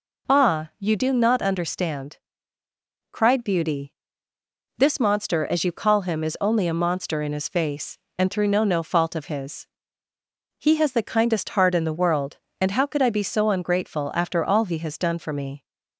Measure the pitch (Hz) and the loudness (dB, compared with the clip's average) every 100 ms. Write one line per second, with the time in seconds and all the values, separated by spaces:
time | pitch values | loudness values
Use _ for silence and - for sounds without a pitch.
0 | _ _ - 277 240 156 156 _ 202 208 | _ _ 2 4 4 2 -4 _ 0 2
1 | 254 254 233 247 196 185 170 - 175 143 | 2 4 2 2 0 0 -4 -2 -2 -2
2 | 135 - _ _ _ _ _ _ _ _ | -8 -16 _ _ _ _ _ _ _ _
3 | _ - 226 262 233 185 156 143 139 _ | _ 0 2 2 0 0 0 -2 -6 _
4 | _ _ _ _ _ _ _ - 285 - | _ _ _ _ _ _ _ 0 0 2
5 | 220 208 - 160 151 170 180 - 214 208 | 0 0 0 -2 0 -2 -2 0 2 2
6 | 180 156 156 - 202 226 175 165 175 180 | 0 -2 -4 -2 0 2 2 0 0 -2
7 | - 151 151 147 - 175 156 143 - - | -4 -4 -2 -4 -4 -2 -2 -4 -10 -14
8 | _ - 185 214 208 202 214 170 165 170 | _ -2 0 2 2 2 2 0 2 0
9 | 165 165 - 147 135 - - _ _ _ | 2 -4 -6 -6 -6 -12 -18 _ _ _
10 | _ _ _ _ _ _ 302 311 302 233 | _ _ _ _ _ _ 0 2 2 0
11 | - 226 233 214 - - 185 175 160 156 | -2 0 0 0 -2 2 2 2 0 0
12 | 180 151 139 - _ _ 190 196 285 294 | 2 2 -2 -10 _ _ -2 0 -2 2
13 | 254 208 202 220 214 190 175 180 - 156 | 0 0 -2 0 2 0 0 -2 0 -4
14 | 143 - 175 175 - 208 202 160 160 - | -4 -2 -2 -2 2 0 0 -4 -4 -2
15 | 170 170 - 147 135 139 _ _ _ | -2 -2 -4 -6 -6 -10 _ _ _